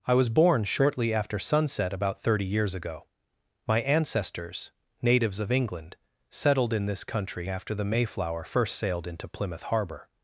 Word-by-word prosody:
I 125 - +4
was 125 -1 +4
born 155 0 +5
shortly 120 +1 +2
after 105 -1 -2
sunset 140 -5 +2
about 95 0 -3
thirty 105 -3 +1
years 105 0 0
ago. 85 -3 -8 0.6
My 110 +1 +3
ancestors, 115 - 0 0.3
natives 120 -4 +3
of 105 0 -3
England, 95 -11 -2 0.3
settled 130 -5 +2
in 105 -2 -1
this 100 -2 0
country 95 -4 -5
after 95 +3 -5
the 105 -1 -3
Mayflower 100 -7 -2
first 110 +5 +1
sailed 90 -5 0
into 85 -1 -8
Plymouth 90 -5 -7
Harbor. 105 -7 -3
105 Hz, 160 wpm, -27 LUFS, 95-120 Hz, 0.6 s, born